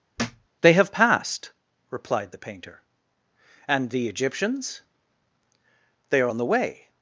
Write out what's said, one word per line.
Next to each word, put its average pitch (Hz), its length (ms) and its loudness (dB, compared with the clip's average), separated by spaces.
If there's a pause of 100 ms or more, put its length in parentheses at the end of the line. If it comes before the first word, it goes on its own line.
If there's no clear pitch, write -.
(600)
'They 170 120 10
have 185 200 4
passed,' - 600 0 (400)
replied 113 420 -6
the - 60 -20
painter. 95 440 -16 (840)
'And 135 220 -2
the 120 180 -2
Egyptians?' 190 760 -4 (1300)
'They 139 100 4
are 123 80 2
on 113 100 -2
the 120 80 -2
way.' 180 440 -2 (120)